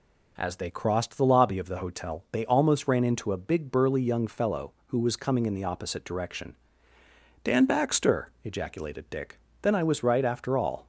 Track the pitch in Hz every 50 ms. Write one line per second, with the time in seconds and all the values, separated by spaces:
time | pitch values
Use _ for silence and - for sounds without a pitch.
0 | _ _ _ _ _ _ _ - 92 90 90 - 90 85 - - - 110 104 113
1 | 110 - - - 135 127 131 127 127 120 98 92 85 92 92 80 92 90 - -
2 | - 87 80 80 - _ - 110 113 - 123 131 151 156 151 139 - - 127 123
3 | 123 120 120 117 - 107 98 90 92 - 165 170 151 131 - 127 131 135 135 131
4 | 127 117 120 117 117 104 - - 120 110 85 71 69 69 _ _ _ _ - 120
5 | 117 120 113 - - 143 131 123 117 110 101 95 98 92 90 - 98 - - -
6 | - - 87 92 90 87 - - - - - _ _ _ _ _ _ _ _ _
7 | _ _ _ - _ _ _ _ _ - 226 254 262 262 262 294 294 262 - -
8 | - - 107 76 - - _ _ _ 104 90 98 80 76 - 92 80 73 73 -
9 | - _ - 76 73 - - _ _ _ _ _ - 202 214 190 165 160 147 -
10 | - 120 120 127 135 120 120 - - 127 135 131 101 69 64 - -